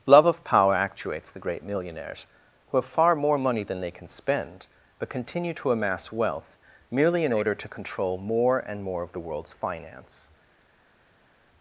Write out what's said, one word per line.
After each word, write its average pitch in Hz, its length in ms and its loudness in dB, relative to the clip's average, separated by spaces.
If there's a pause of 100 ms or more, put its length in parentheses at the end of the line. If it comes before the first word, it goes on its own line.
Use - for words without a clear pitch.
Love 147 200 10
of 165 200 2
power 98 300 6
actuates 92 580 -4
the 95 80 -14
great 87 240 -4
millionaires, 90 600 -8 (400)
who - 100 -2
have 127 80 2
far 165 320 2
more 147 200 2
money 123 280 0
than 92 160 -6
they 90 100 -4
can - 160 -18
spend, 95 640 -6 (280)
but - 120 -8
continue 170 440 -6
to 139 200 -2
amass 104 400 -2
wealth 104 480 -4 (320)
merely 165 320 2
in 127 100 0
order 104 220 0
to - 120 -12
control 92 500 -4
more 117 420 0
and 104 240 -8
more 90 180 -4
of 87 100 -8
the 90 80 -8
world's 78 340 -8
finance. 80 760 -10 (1300)